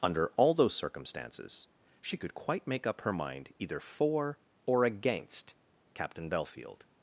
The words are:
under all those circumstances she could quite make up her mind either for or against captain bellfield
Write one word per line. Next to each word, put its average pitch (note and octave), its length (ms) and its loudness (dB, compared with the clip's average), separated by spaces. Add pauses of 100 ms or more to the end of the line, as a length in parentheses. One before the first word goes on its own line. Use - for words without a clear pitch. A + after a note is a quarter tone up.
under F2+ 340 4
all D3 160 6
those C#3+ 200 4
circumstances - 920 -6 (340)
she - 160 -6
could - 180 -8
quite - 320 -4
make C3 200 -2
up A2 140 -2
her G#2 120 2
mind C#2 460 -4
either G2 200 -4
for D3+ 600 0 (260)
or B2 200 6
against G#2+ 720 0 (380)
captain D#2+ 360 -6
bellfield C#2+ 520 -4 (220)